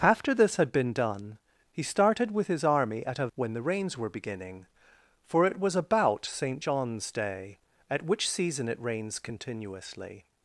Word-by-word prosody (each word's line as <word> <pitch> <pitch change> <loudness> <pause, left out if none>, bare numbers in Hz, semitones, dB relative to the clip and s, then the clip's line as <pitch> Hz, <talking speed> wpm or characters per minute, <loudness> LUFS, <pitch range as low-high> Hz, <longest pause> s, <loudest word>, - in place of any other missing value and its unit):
After 220 +8 +6
this 225 -6 +5
had 165 -9 +3
been 125 -3 +1
done, 105 -2 -3 0.4
he 160 - -5
started 215 - +3
with 210 -1 0
his 170 -5 -1
army 135 -8 +2
at 130 +1 -5
a 135 - 0
when 120 -3 -3
the 115 - -5
rains 180 -4 -2
were 110 -2 -3
beginning, 95 -4 -10 0.6
for 170 +2 +5
it 195 0 0
was 195 -1 +1
about 180 - +3
Saint 140 -1 -4
John's 130 - -2
day, 100 -1 -5 0.3
at 140 +4 -2
which 205 +6 +2
season 160 - -1
it 115 - -4
rains 110 -2 -4
continuously. 110 -4 -11
130 Hz, 170 wpm, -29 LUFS, 110-180 Hz, 0.6 s, After